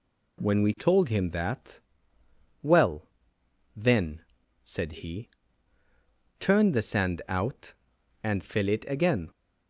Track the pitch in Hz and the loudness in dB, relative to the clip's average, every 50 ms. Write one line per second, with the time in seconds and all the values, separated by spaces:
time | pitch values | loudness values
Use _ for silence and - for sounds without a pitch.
0 | _ _ _ _ _ _ _ - 107 104 101 104 104 104 107 - - 170 185 196 | _ _ _ _ _ _ _ -4 -2 0 2 2 2 0 0 0 0 2 4 4
1 | 180 120 110 101 92 87 82 85 85 92 131 - _ - - - _ _ _ _ | 2 2 0 -2 -2 -2 -2 -4 -4 -4 -6 -6 _ -20 -20 -20 _ _ _ _
2 | _ _ _ _ _ _ _ _ _ _ _ _ - 143 170 170 135 90 76 76 | _ _ _ _ _ _ _ _ _ _ _ _ 0 4 4 6 6 4 0 -8
3 | - _ _ _ _ _ _ _ _ _ _ _ _ _ _ 107 104 123 120 110 | -14 _ _ _ _ _ _ _ _ _ _ _ _ _ _ 0 2 2 4 4
4 | 90 78 76 80 _ _ _ _ _ _ _ _ _ - - - 87 76 80 - | 2 -2 -6 -12 _ _ _ _ _ _ _ _ _ -8 -4 -4 -4 -6 -6 -10
5 | - 85 82 101 120 _ _ _ _ _ _ _ _ _ _ _ _ _ _ _ | -10 -8 -8 -8 -10 _ _ _ _ _ _ _ _ _ _ _ _ _ _ _
6 | _ _ _ _ _ _ _ _ - - 196 208 220 202 151 117 - - - 104 | _ _ _ _ _ _ _ _ 0 2 4 4 4 4 2 0 -2 0 0 0
7 | 95 92 90 78 - - 92 92 98 131 - _ - - - _ _ _ _ _ | 0 0 -2 -4 -6 -4 -2 -2 -2 -2 -4 _ -20 -20 -20 _ _ _ _ _
8 | _ _ _ _ - 110 104 95 - - - 107 98 98 107 110 - - 139 143 | _ _ _ _ -4 -2 -2 -2 -4 -4 -4 -2 0 0 0 -2 -2 -6 -2 0
9 | 170 180 147 95 82 80 _ _ _ _ _ _ _ | 0 0 0 0 -4 -8 _ _ _ _ _ _ _